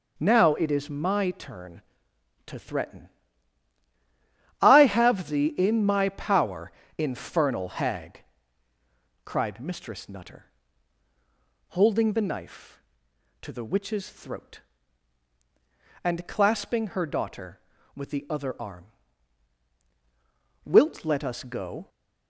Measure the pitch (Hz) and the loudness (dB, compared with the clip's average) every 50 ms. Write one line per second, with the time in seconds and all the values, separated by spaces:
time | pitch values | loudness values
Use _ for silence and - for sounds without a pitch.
0 | _ _ _ - 147 190 240 233 190 160 151 - 170 147 147 143 143 - 143 143 | _ _ _ -2 2 4 6 6 6 6 4 4 0 0 0 -2 -2 -4 -6 -4
1 | 156 185 202 208 196 185 185 - - - 113 92 90 90 85 90 _ _ _ _ | -2 -2 -2 0 -2 -4 -4 -8 -14 -14 -12 -12 -12 -14 -16 -18 _ _ _ _
2 | _ _ _ _ _ _ _ _ _ - - 117 - - 143 139 - - - 87 | _ _ _ _ _ _ _ _ _ -14 -14 -14 -12 -6 -4 -4 -4 -4 -10 -18
3 | 82 87 _ _ _ _ _ _ _ _ _ _ _ _ _ _ _ _ _ _ | -20 -20 _ _ _ _ _ _ _ _ _ _ _ _ _ _ _ _ _ _
4 | _ _ _ _ _ _ _ _ _ _ _ _ - 208 262 302 294 233 - 220 | _ _ _ _ _ _ _ _ _ _ _ _ 6 8 10 10 8 8 6 4
5 | 233 240 233 185 160 143 151 143 143 160 - - 180 208 226 226 208 202 202 196 | 4 4 2 0 -4 -2 0 2 2 0 2 2 2 2 2 2 2 2 2 2
6 | 196 196 196 - - - 202 175 127 104 92 82 85 85 - - - _ _ - | 0 -2 -2 -6 -2 2 2 2 2 0 -2 -8 -10 -12 -14 -20 -20 _ _ -4
7 | 156 139 123 - - - - 170 151 139 120 98 92 - - - 147 127 104 87 | -4 -4 -4 -8 -12 -2 0 2 2 2 0 -2 -6 -6 -4 -2 -2 -2 -2 -4
8 | 80 80 - - - _ _ _ _ _ _ _ _ _ _ _ _ _ _ _ | -8 -14 -18 -20 -20 _ _ _ _ _ _ _ _ _ _ _ _ _ _ _
9 | _ _ _ _ _ - - 151 120 107 95 107 123 170 180 - - - 101 - | _ _ _ _ _ -4 -2 0 0 0 -4 -8 -8 -8 -8 -8 -10 -10 -10 -10
10 | - - 98 98 - - 92 90 - _ _ _ _ _ _ _ _ _ _ _ | -12 -14 -14 -14 -14 -14 -18 -20 -20 _ _ _ _ _ _ _ _ _ _ _
11 | _ _ _ _ _ _ _ _ _ _ _ _ _ _ - 180 196 226 202 214 | _ _ _ _ _ _ _ _ _ _ _ _ _ _ 2 2 2 4 4 2
12 | 226 220 196 220 208 180 131 95 87 - - - - - - _ _ _ _ _ | 0 2 0 0 -2 -2 -4 -6 -8 -12 -18 -20 -20 -20 -20 _ _ _ _ _
13 | _ _ _ _ _ _ _ _ - - 120 123 113 110 139 - - - 220 202 | _ _ _ _ _ _ _ _ -14 -10 -8 -8 -6 -2 -2 -2 -2 -2 -6 -6
14 | 190 - - - - 135 120 92 - _ - - _ _ _ _ _ _ _ _ | -6 -10 -18 -18 -10 -10 -10 -10 -10 _ -20 -20 _ _ _ _ _ _ _ _
15 | _ _ _ _ _ _ _ _ _ _ _ _ _ _ _ _ _ _ - - | _ _ _ _ _ _ _ _ _ _ _ _ _ _ _ _ _ _ -20 -4
16 | - 180 175 170 - - - - 202 208 226 - - - 247 226 226 190 - 196 | -4 -2 -2 -2 -6 -8 2 2 4 4 4 0 -4 -4 -2 -2 -2 -4 -4 -4
17 | 170 147 139 139 110 98 - - 95 90 95 _ _ _ _ _ _ _ _ 139 | -4 -2 -2 -4 -4 -4 -8 -12 -14 -14 -14 _ _ _ _ _ _ _ _ -10
18 | 139 - - 139 - - 156 139 143 135 123 - 117 101 90 87 90 104 _ _ | -8 -6 -6 -6 -4 -4 -6 -4 -4 -6 -6 -6 -8 -10 -10 -14 -18 -20 _ _
19 | _ _ _ _ _ _ _ _ _ _ _ _ _ _ _ _ _ _ _ _ | _ _ _ _ _ _ _ _ _ _ _ _ _ _ _ _ _ _ _ _
20 | _ _ _ _ _ _ _ _ _ _ _ _ _ 147 151 214 294 320 - - | _ _ _ _ _ _ _ _ _ _ _ _ _ 6 6 6 6 6 -2 -8
21 | - 160 151 139 - 135 117 - - 127 120 110 95 90 98 147 190 _ _ _ | -2 -2 -2 -2 -2 -6 -6 -8 -10 -8 -8 -6 -6 -6 -8 -10 -12 _ _ _
22 | _ _ _ _ _ | _ _ _ _ _